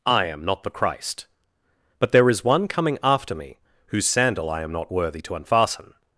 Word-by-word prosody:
I 125 -4 +4
am 80 -2 -9
not 95 +2 -3
the - - -5
Christ. - - -4 0.7
But - - +1
there 125 0 +8
is 110 -6 +1
One 160 +11 +3
coming 165 -7 -1
after 135 0 +1
me 70 -5 -14 0.3
whose 105 -2 0
sandal 125 -10 +2
I 80 0 -5
am 80 +1 -9
not 80 +1 -7
worthy 85 -3 -3
to - - -8
unfasten.' 115 -2 0
105 Hz, 195 wpm, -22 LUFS, 80-125 Hz, 0.7 s, there